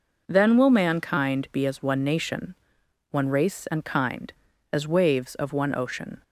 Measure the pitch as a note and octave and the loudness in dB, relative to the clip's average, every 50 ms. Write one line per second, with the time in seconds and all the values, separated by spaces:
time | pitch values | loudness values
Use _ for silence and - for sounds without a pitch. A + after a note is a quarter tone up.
0 | _ _ _ _ _ - E3 F#3+ G3+ A3 A#3 A#3+ C4 C#4 B3 G#3+ F3+ E3+ E3 E3 | _ _ _ _ _ 2 4 4 6 6 6 6 6 6 6 6 4 2 0 -2
1 | - - - D3+ C#3 C3+ C3+ C3+ C3+ - - C#3 C3+ C3+ C3+ - - C3+ C3+ C3+ | -2 -2 -2 0 0 0 -2 -4 -4 -4 -4 -2 -2 -2 -4 -4 -2 -2 -2 0
2 | C3+ C#3+ D#3 E3 - - - - - F3+ F#3 _ _ _ _ _ _ _ _ _ | 0 0 -2 -2 -2 -4 -6 -8 -8 -12 -16 _ _ _ _ _ _ _ _ _
3 | _ _ - C#3+ C3+ C3+ C3+ C#3 D#3 G3 - - - - D#3+ D#3 - - - D3 | _ _ -4 -2 0 0 2 2 0 0 -2 -6 -10 -6 -6 -6 -6 -2 -2 -2
4 | C3 A#2 - - - - _ _ _ _ _ _ _ _ - D3+ D3 D3+ E3 F#3 | -2 -2 -4 -8 -12 -16 _ _ _ _ _ _ _ _ -4 -4 -2 0 0 2
5 | F#3 D#3+ C#3 B2+ B2+ - - - C#3+ C3+ C#3+ C#3 C#3 C#3+ - - B2+ A#2+ - - | 4 4 2 0 -2 -6 -8 -8 -8 -4 -4 -4 -2 -2 -2 -4 -6 -6 -8 -10
6 | - - - - _ _ | -10 -12 -14 -16 _ _